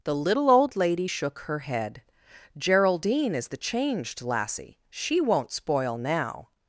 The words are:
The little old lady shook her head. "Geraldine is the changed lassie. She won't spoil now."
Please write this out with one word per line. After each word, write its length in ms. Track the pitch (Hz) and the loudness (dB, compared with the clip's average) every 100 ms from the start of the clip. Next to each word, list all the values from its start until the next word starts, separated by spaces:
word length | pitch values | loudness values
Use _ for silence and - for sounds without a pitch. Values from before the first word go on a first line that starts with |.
The 120 | - | -2
little 340 | 147 165 233 285 | -2 2 2 6
old 260 | 254 285 | 6 6
lady 320 | 196 175 170 185 | 2 0 0 -2
shook 340 | - 143 - | -2 -4 -6
her 200 | - 151 | -6 -6
head. 440 | 139 120 107 113 _ _ _ - - 147 | -2 -4 -4 -8 _ _ _ -20 -20 -6
"Geraldine 760 | 175 190 196 175 196 285 277 | 2 4 4 2 0 0 0
is 140 | 143 - | -2 -4
the 100 | 135 | -10
changed 640 | - 233 285 220 117 - | -4 -2 -2 -2 -6 -8
lassie. 560 | 123 120 101 - 67 _ _ | -4 -2 -2 -8 -12 _ _
She 300 | - - 330 | -12 -2 0
won't 300 | 277 170 120 | 2 0 0
spoil 460 | - - 143 127 117 | -8 -2 0 0 -2
now." 520 | 123 165 120 - - _ | -2 -2 -2 -8 -16 _